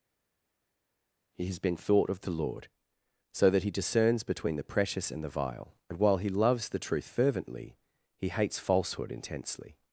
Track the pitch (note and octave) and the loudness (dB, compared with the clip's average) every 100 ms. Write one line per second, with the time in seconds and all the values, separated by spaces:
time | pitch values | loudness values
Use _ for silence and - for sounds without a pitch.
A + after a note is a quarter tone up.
0 | _ _ _ _ _ _ _ _ _ _ | _ _ _ _ _ _ _ _ _ _
1 | _ _ _ - F2+ F#2 F#2+ F2 - G#2 | _ _ _ -6 -4 0 -2 0 4 6
2 | - F#2 - E2 C#2+ A1 - _ _ _ | 6 -2 -2 -2 -2 -4 -12 _ _ _
3 | _ _ _ - F#2+ F#2+ G2 F#2+ - A2+ | _ _ _ 4 6 6 0 -4 0 2
4 | A2+ A#2 - F2+ - D2+ - - G2 G2 | 4 2 -2 -4 -2 -4 -2 0 0 -2
5 | - C#2+ D2+ D2 C2 A1+ - _ _ E2+ | -6 -6 -4 -2 -4 -6 -14 _ _ 2
6 | G#2 F#2+ G2+ F#2+ A2 B2 - F#2 - D2+ | 4 4 0 2 2 2 -2 -6 -2 -4
7 | - - C3+ G#2+ - A#1+ A1+ - _ _ | -2 0 2 0 -6 -12 -12 -18 _ _
8 | _ _ F#2 - G#2 - - F#2+ F#2+ - | _ _ -4 0 -2 -2 2 2 2 -6
9 | G#1+ A1+ - C#2 - - G1+ - _ | -8 -8 -8 -8 -8 -12 -14 -20 _